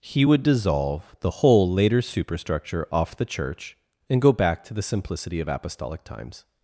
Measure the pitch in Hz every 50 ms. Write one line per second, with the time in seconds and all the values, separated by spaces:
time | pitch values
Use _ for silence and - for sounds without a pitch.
0 | - - - 135 139 143 151 143 131 147 143 120 101 95 76 71 71 69 71 78
1 | - - - _ - 92 - - - 143 120 104 95 90 90 95 101 107 117 123
2 | 120 - - - 82 - 82 78 - - 82 73 _ - - 85 - _ 76 82
3 | 82 - - _ - - - - 71 65 73 _ - - - _ _ _ _ _
4 | _ _ 131 127 127 143 127 - 98 85 82 - - - 113 107 98 - - 101
5 | - - 87 82 - 82 85 82 80 73 69 67 - 82 - - 69 64 80 80
6 | _ - 58 52 57 62 - - _ _ _ _